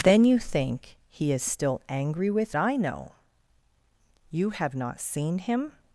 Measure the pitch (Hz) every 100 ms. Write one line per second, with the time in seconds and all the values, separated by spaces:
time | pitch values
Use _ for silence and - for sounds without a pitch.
0 | 190 214 240 247 - 156 131 120 - -
1 | _ - 147 135 - - 143 131 - 135
2 | 143 156 196 208 220 147 160 190 156 71
3 | 65 _ _ _ _ _ _ _ _ _
4 | _ _ _ 160 202 202 151 131 123 -
5 | - 147 151 180 185 240 294 - _